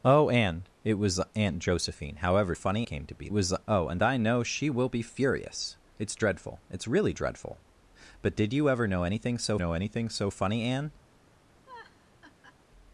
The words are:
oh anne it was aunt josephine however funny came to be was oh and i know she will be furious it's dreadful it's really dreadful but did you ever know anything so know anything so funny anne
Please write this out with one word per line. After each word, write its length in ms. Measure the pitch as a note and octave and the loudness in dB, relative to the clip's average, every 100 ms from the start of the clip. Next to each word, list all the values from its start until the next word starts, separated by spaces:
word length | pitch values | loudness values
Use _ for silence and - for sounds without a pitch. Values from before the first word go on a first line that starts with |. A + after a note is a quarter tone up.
oh 280 | B2+ D3 D3 | 6 6 6
anne 340 | A#2+ G2+ E2 F#2+ _ | 4 2 0 -10 _
it 120 | G#2+ | 0
was 260 | G2+ G#2 F2+ - | 2 2 2 -2
aunt 240 | G#2+ G2+ D#2+ | 0 0 0
josephine 580 | - F2 - - D2 C#2+ | 0 2 0 -6 -12 -2
however 380 | F2+ F#2+ F#2+ | 2 4 2
funny 360 | D#2+ G2 G#2 | 0 0 -2
came 220 | - D2 D2 | -4 -8 -10
to 100 | - | -12
be 120 | E2 | -2
was 260 | G#2 F2+ F2+ - | 0 0 -2 0
oh 220 | G#2 D2+ | 2 2
and 140 | F2 | 2
i 160 | A2 C3 | 2 2
know 240 | A2 A#2+ | 2 2
she 260 | A#2 - D3 | 0 -2 -2
will 200 | B2 B2+ | 0 -2
be 120 | A#2 | -2
furious 800 | A2+ - C3 D#2+ - - - - _ - | -6 0 0 0 -4 -10 -10 -12 _ -10
it's 160 | G2 | -8
dreadful 460 | - G#2+ F2+ G#2 - _ | 0 0 0 -8 -16 _
it's 160 | F2+ - | -10 -2
really 260 | D#3+ D#3+ | 0 0
dreadful 480 | - C#2+ - - - - _ - - - - | -2 -4 -6 -12 -14 -20 _ -20 -20 -20 -4
but 120 | G2+ | -4
did 200 | G2 G#2+ | 0 0
you 160 | C3+ D3 | 2 2
ever 160 | B2 A2 | 2 2
know 160 | F#2 | 2
anything 360 | F2 G#2+ B2 A#2+ | 0 -2 -4 -4
so 180 | - | -2
know 160 | G#2+ E2+ | 0 0
anything 380 | E2 G#2 A#2 A2+ | -2 -2 -4 -4
so 180 | - G2+ | -4 -4
funny 360 | - F#2+ A2+ | -2 -2 -2
anne 280 | A#2 C3 D3+ - _ _ _ _ _ _ - A#4+ A4 _ _ _ D#4 _ - _ _ - - | -2 -4 -6 -12 _ _ _ _ _ _ -20 -20 -20 _ _ _ -20 _ -20 _ _ -20 -20